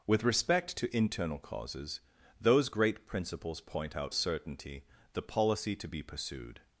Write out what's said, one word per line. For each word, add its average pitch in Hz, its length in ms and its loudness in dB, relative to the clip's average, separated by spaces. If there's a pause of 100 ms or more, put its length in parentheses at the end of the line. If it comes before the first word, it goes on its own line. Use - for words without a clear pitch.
With 107 160 4
respect 170 540 2
to - 180 -2
internal 98 420 2
causes, 67 600 -8 (400)
those 131 300 6
great 110 380 2
principles 85 540 -6
point 78 380 -6
out 71 160 -4
certainty 73 760 -4 (280)
the - 100 -4
policy 107 540 0
to - 120 -10
be 76 140 -8
pursued. 65 580 -10 (200)